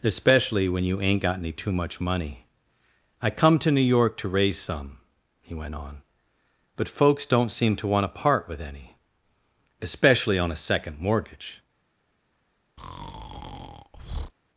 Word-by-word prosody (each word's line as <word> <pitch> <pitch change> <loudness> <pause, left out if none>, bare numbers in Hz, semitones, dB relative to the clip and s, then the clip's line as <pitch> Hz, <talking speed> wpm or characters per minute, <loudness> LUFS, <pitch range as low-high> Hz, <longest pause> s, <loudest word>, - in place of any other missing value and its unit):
"Especially 110 -2 +3
when 90 0 -2
you 90 +1 -2
ain't 100 0 +1
got 90 -1 -1
any 85 -3 -7
too 90 +6 -7
much 90 -2 -5
money. 90 -5 -5 0.7
I - - +1
come 160 0 +4
to 160 - +1
New 135 -2 +3
York 120 -3 +2
to 100 - -6
raise 100 -1 +1
some," 70 -6 -8 0.4
he - - -16
went 75 -2 -10
on, 70 0 -14 0.7
"but - - -3
folks 145 0 +2
don't 120 -4 +1
seem 110 -1 +1
to 105 - -6
want 100 0 +1
to 100 - -8
part - - +1
with - - -11
any 70 -3 -15 0.9
especially 100 -3 +3
on 85 -1 -1
a 80 - -7
second 75 -1 -2
mortgage." 105 +4 -4
95 Hz, 145 wpm, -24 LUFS, 80-110 Hz, 0.9 s, come